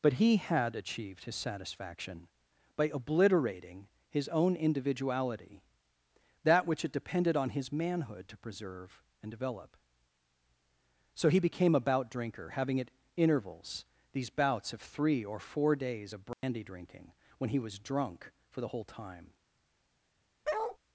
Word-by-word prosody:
But 150 -2 +7
he 225 - +7
had 140 - +1
achieved 95 -5 -7
his 120 - -7
satisfaction 95 -3 -7 0.5
by 150 0 +3
obliterating 125 - +3 0.2
his 145 -3 -1
own 170 +3 +4
individuality, 130 - -1 0.8
that 165 +3 +7
which 165 -1 0
it 165 - -2
depended 175 -3 +1
on 135 -2 +1
his 135 -3 -4
manhood 150 - -3
to 105 - -16
preserve 95 -6 -12 0.2
and 110 - -10
develop. 115 -2 -7 1.4
So - - +4
he 190 - +7
became 175 -1 +4
a 140 - +6
bout 130 -2 +1
drinker, 115 -10 -7
having 130 0 0
at 125 -2 -4 0.3
intervals 150 - +1 0.3
these 130 -3 -4
bouts 135 -9 +1
of 115 - -11
three 145 -6 +1
or 105 +1 -7
four 150 0 +2
days 115 -6 -5
of 100 -2 -13
brandy 120 -1 -5
drinking, 90 -2 -16 0.3
when - - -2
he 140 - +2
was 110 -5 -6
drunk 135 +6 -4 0.2
for - - -8
the - - -4
whole - - -6
time. - - -14
130 Hz, 140 wpm, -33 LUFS, 105-150 Hz, 1.4 s, But